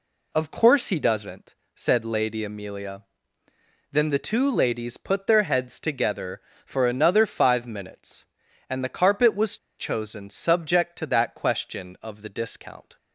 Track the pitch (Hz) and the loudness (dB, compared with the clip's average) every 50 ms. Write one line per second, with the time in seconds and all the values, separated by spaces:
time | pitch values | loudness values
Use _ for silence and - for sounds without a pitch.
0 | _ _ _ _ _ _ _ 160 160 - - - - 233 277 269 - - 190 147 | _ _ _ _ _ _ _ -4 -4 -2 0 4 6 6 6 6 4 0 0 0
1 | 117 120 110 110 107 98 92 95 _ - _ _ _ _ _ - - - 131 117 | 2 0 0 0 -4 -10 -12 -12 _ -20 _ _ _ _ _ -4 0 2 2 2
2 | 107 113 113 110 110 110 107 110 107 104 104 104 104 104 101 101 101 98 98 98 | 2 0 0 0 0 0 -2 -4 -6 -6 -6 -8 -8 -8 -8 -8 -8 -8 -10 -12
3 | 101 _ _ _ _ _ _ _ _ _ _ _ _ _ _ _ _ _ - 147 | _ _ _ _ _ _ _ _ _ _ _ _ _ _ _ _ _ _ 0 0
4 | 151 156 143 139 - - 214 240 269 277 247 175 135 123 120 120 120 120 - - | 2 2 0 -2 0 0 0 2 2 2 2 2 2 2 0 -2 -6 -8 -8 -10
5 | _ - 190 196 _ - 220 214 196 147 147 127 127 123 - - - 160 143 120 | _ -2 -2 -2 _ 2 2 2 4 2 0 -2 0 -4 -8 -4 -4 -6 -2 0
6 | 120 110 101 101 95 92 95 - _ _ _ _ _ _ - 135 127 123 123 127 | -2 -2 0 -4 -6 -8 -8 -12 _ _ _ _ _ _ -2 0 2 2 2 4
7 | 151 170 185 208 220 - - - 143 127 123 123 113 120 107 101 95 87 82 _ | 2 4 4 4 0 0 2 2 4 4 4 2 -2 -6 -8 -8 -8 -10 -14 _
8 | - - - - - _ _ _ _ _ _ _ _ _ 131 131 131 131 - - | -14 -14 -14 -14 -14 _ _ _ _ _ _ _ _ _ -6 -4 -4 -6 0 2
9 | 180 190 202 - 247 226 - 196 214 208 - - _ _ _ _ - - 131 113 | 2 2 4 6 4 4 4 4 0 0 -2 -8 _ _ _ _ -6 -4 -4 -4
10 | 110 107 - 107 98 98 - - - 170 170 180 160 143 170 175 170 _ _ - | -4 -6 -8 -10 -10 -8 -6 -2 2 2 2 2 2 0 0 0 0 _ _ -10
11 | 160 131 131 117 120 - _ - - 135 117 - - _ - 104 92 90 92 _ | -4 0 2 0 0 0 _ -2 -2 -2 0 0 -4 _ -8 -10 -10 -10 -14 _
12 | - 113 104 104 104 107 101 113 117 - - - - - 87 85 _ _ - _ | -12 -12 -12 -10 -12 -10 _ -6 -6 -6 -6 -12 -12 -16 -16 -16 _ _ -20 _
13 | _ _ | _ _